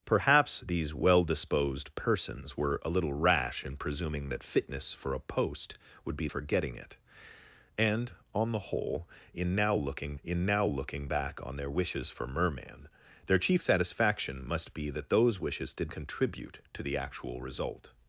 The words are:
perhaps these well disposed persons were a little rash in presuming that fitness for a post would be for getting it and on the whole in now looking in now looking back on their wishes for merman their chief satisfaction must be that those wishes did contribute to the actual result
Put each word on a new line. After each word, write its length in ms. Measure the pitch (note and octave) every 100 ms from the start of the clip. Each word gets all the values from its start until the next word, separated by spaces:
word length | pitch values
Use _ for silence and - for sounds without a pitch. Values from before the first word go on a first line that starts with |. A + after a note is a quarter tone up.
perhaps 560 | - G#2+ - D3 C#3+ -
these 320 | - F2 D2+
well 300 | D2+ F2+ F2+
disposed 680 | E2 D#2+ - D2+ C#2+ C2+ -
persons 600 | - - G#2+ - A#1 C#2 -
were 240 | C#2+ C#2
a 60 | -
little 240 | F2 D#2+
rash 520 | C#2+ E2+ D#2+ B1 -
in 120 | C#2 C#2
presuming 520 | - D2 E2 D2 C#2
that 140 | B1+
fitness 500 | - - - - -
for 200 | - C2+
a 60 | C2
post 580 | - - F2+ B1+ - - - -
would 120 | - C#2+
be 100 | D#2
for 140 | C#2+
getting 340 | D2 F#2 D2
it 220 | G#1+ G1+ - _ - - - - - - -
and 360 | A2 A2 B2 - _
on 180 | G#2+ A2+
the 220 | A2 -
whole 340 | C2 - C#2 E2+ - -
in 240 | F2 F2
now 200 | G2 G#2
looking 420 | G2+ C#2 C#2+ C#2+ C#2+
in 240 | - F2 F#2+
now 200 | G#2 G2
looking 420 | C#2 - C#2+ C#2+
back 320 | D2+ C#2+ -
on 140 | - C#2
their 140 | C#2
wishes 400 | D2+ F2+ - B1
for 180 | - B1+
merman 640 | C#2 F2 C2+ - - D2 _ - - -
their 100 | F#2
chief 260 | - F#3
satisfaction 800 | - F#2 - - A2 G#2 - C2 B1+
must 260 | E2 -
be 160 | D2+ D2
that 200 | C#2+ C#2+
those 300 | G#2 A#2+ G2
wishes 360 | D2+ - - -
did 160 | D#2
contribute 720 | - C#2+ - C3 B1 - - _
to 100 | -
the 140 | C#2 C#2
actual 460 | C2+ - B1 B1
result 500 | B1+ C2 C#2+ - - -